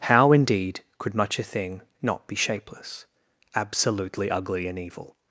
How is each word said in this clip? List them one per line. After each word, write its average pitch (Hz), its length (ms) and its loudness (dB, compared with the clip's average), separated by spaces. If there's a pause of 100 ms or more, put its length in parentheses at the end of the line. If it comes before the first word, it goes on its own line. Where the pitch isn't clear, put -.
How, 127 300 6
indeed, 113 500 2 (160)
could 110 160 -6
much 104 240 -2
a 117 60 -4
thing 92 380 -8 (200)
not 113 260 -4
be 104 80 -10
shapeless, - 680 -6 (500)
absolutely 101 760 -2
ugly 92 360 -4
and 90 120 -8
evil? 87 360 -14 (140)